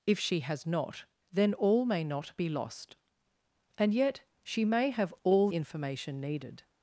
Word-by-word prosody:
If 210 Hz, -2 st, +3 dB
she 180 Hz, -3 st, +1 dB
has 150 Hz, +1 st, -5 dB
not, 165 Hz, -1 st, -3 dB, 0.3 s
then 205 Hz, +3 st, +4 dB
all 215 Hz, +5 st, +4 dB
may 210 Hz, -9 st, +1 dB
not 145 Hz, 0 st, -5 dB
be 175 Hz, -2 st, -2 dB
lost. 145 Hz, -2 st, -7 dB, 0.8 s
And 210 Hz, 0 st, +3 dB
yet, 270 Hz, +2 st, +2 dB, 0.2 s
she 225 Hz, -1 st, -1 dB
may 235 Hz, +5 st, +3 dB
have 205 Hz, -9 st, -1 dB
all 195 Hz, +2 st, +6 dB
information 140 Hz, -3 st, -5 dB
needed. 140 Hz, -3 st, -7 dB
180 Hz, 160 wpm, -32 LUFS, 150-210 Hz, 0.8 s, all